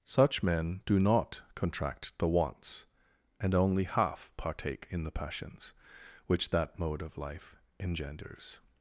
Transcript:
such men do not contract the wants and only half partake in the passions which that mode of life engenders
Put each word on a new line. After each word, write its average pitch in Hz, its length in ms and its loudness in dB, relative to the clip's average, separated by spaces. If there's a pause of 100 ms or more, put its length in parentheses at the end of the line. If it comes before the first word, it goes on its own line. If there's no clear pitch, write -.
such - 380 4
men 85 420 0
do 101 140 6
not 104 420 4 (140)
contract - 640 -4
the 85 100 2
wants - 580 0 (540)
and 92 140 2
only 95 300 4
half - 520 -2
partake - 540 -6
in 85 120 -2
the 78 80 -4
passions - 640 -8 (540)
which - 240 2
that 82 280 0
mode 78 220 -2
of 78 160 -10
life 73 400 -10 (220)
engenders 78 800 -8 (220)